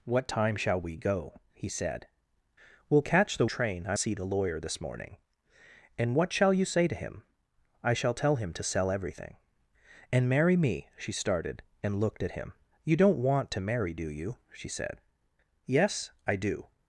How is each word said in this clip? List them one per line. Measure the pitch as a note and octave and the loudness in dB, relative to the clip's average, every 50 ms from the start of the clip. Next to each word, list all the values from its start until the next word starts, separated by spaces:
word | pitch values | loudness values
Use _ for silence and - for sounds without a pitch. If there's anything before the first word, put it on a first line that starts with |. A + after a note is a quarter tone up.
| _ | _
"What | A#2+ A#2 B2+ C3 | 0 0 0 0
time | - - A#2 G#2+ A2 G#2+ | 0 -2 0 0 0 0
shall | G2 - A2 F#2 F#2 | 0 0 0 0 0
we | F2 E2+ E2 | -2 -6 -8
go?" | D#2+ - G2 G2+ F#2 D2 C2+ - - _ _ _ | -2 0 0 0 0 -4 -8 -14 -18 _ _ _
he | - - F#2+ | -10 -8 -6
said. | - - F#2+ D#2+ B1 A#1 - _ _ _ _ _ _ _ _ _ _ _ - - - _ _ _ | -4 -4 -4 -4 -4 -6 -10 _ _ _ _ _ _ _ _ _ _ _ -20 -20 -20 _ _ _
"We'll | D3+ D3 C#3 | 4 4 6
catch | - E3 F3 G#3 - - | 6 4 4 4 4 2
the | - B2+ | 2 2
train. | A2+ - - B2 A2 F#2 F2 E2 | 2 2 -2 -2 -2 -2 -4 -2
I | F2+ F#2+ G#2+ | -2 -2 0
see | - A#2 G#2 | 0 -2 -2
the | G2+ F#2 | -2 -2
lawyer | F#2+ G2 G2 G2 F#2 E2 D#2 | -2 0 0 0 0 -2 -4
this | D2+ D#2 - - | -6 -6 -8 -6
morning." | E2 C#2 A#1+ A1+ - - - - _ _ _ _ _ _ _ _ - - - - - _ _ - | -8 -10 -8 -10 -12 -12 -14 -20 _ _ _ _ _ _ _ _ -20 -20 -20 -20 -20 _ _ -2
"And | A#2+ A#2 B2 | 0 2 2
what | D3 F3 F3 | 2 2 2
shall | - - G3+ F#3+ G3 | 2 4 4 4 6
you | F#3+ F#3+ | 4 2
say | - - E3+ F3 E3+ | 2 2 2 2 2
to | A2 | 0
him?" | F2 E2 G#1 - - _ _ _ _ _ _ _ _ _ _ _ _ | -4 -6 -10 -10 -14 _ _ _ _ _ _ _ _ _ _ _ _
"I | - A#2+ | 0 0
shall | A#2 - - B2 A#2+ | 0 2 0 0 0
tell | - - D3 D3+ | 2 2 2 2
him | A#2+ G#2+ E2+ E2 | 2 -2 -4 -6
to | - | -6
sell | - - - G2 F#2 F#2+ | -6 -2 0 0 0 0
everything," | F#2+ G2 F#2 E2 - - G1+ G1+ - _ _ _ _ _ _ _ _ _ _ - - - - _ | 0 -2 -4 -6 -8 -8 -14 -16 -16 _ _ _ _ _ _ _ _ _ _ -20 -20 -20 -6 _
"And | - B2+ B2+ B2 | 2 2 4 4
marry | C3 C#3 D#3+ F3 F3+ | 2 4 4 4 4
me?" | F3+ E3 B2 F2 C#2 - _ _ | 4 4 2 0 -2 -6 _ _
She | - - - | -10 -8 -8
started, | G2 - - G#2+ F#2+ E2+ - D#2 B1+ - - _ _ _ | -8 -4 0 0 0 0 0 -4 -8 -8 -14 _ _ _
and | - G#2 G2+ G2 | -4 -2 0 0
looked | A2 G#2 - - | 0 0 0 -2
at | B2 - | -6 -4
him. | - - - - - _ _ _ _ _ _ | -4 -6 -10 -10 -14 _ _ _ _ _ _
"You | D#3 D#3+ | 0 4
don't | D3+ F#3+ G3+ F3 B2 | 6 6 4 4 2
want | B2 C3 C#3 C#3 A#2+ - | 2 2 2 0 -2 -2
to | - G#2+ | -6 -4
marry, | F#2+ G#2 A#2+ B2 G#2 F2 | -2 -2 -2 -2 -2 -2
do | D#2+ D#2+ E2 D#2 | -4 -6 -6 -6
you?" | D2 D2 D#2+ G2+ A#2+ _ _ _ | -6 -6 -8 -8 -8 _ _ _
she | - - - - | -20 -14 -12 -10
said. | - - - - - - _ _ _ _ _ _ _ _ _ _ _ _ _ | -8 -8 -8 -8 -8 -12 _ _ _ _ _ _ _ _ _ _ _ _ _
"Yes, | - B2+ C#3 G3+ - - - - - _ _ _ | 0 2 2 2 2 -2 -8 -10 -12 _ _ _
I | - G#2 | -4 -2
do." | F#2+ G2+ G2+ E2 C#2+ - _ _ _ _ | 0 0 -2 -2 -4 -8 _ _ _ _